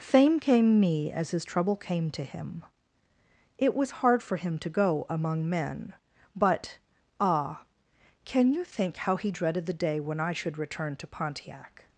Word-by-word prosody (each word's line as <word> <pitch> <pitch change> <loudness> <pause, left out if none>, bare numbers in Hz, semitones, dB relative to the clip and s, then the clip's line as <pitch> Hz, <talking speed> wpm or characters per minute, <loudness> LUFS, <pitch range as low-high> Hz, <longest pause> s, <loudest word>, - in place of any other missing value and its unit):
Fame 285 +4 +6
came 230 -6 +6
me 160 -6 +2
as 165 -3 -4
his 170 -2 -3
trouble 185 +3 0
came 170 -4 -3
to 145 - -6
him. 165 +5 -11 0.9
It 265 0 +3
was 275 0 0
hard 245 -3 +3
for 190 - -3
him 175 -2 -4
to 170 - -6
go 170 -3 +1
among 160 0 -2
men, 180 +5 -4 0.4
but, - - +1 0.4
ah, - - +1 0.6
can 255 -1 +4
you 335 +6 -1
think 195 - -4
how 185 - 0
he 205 +2 -3
dreaded 175 -2 -2
the 185 - -2
day 160 -3 -1
when 155 +1 -4
I 165 +2 0
should 165 -2 -5
return 155 -1 -5
to - - -12
Pontiac! 150 -4 -9
175 Hz, 170 wpm, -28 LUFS, 160-215 Hz, 0.9 s, Fame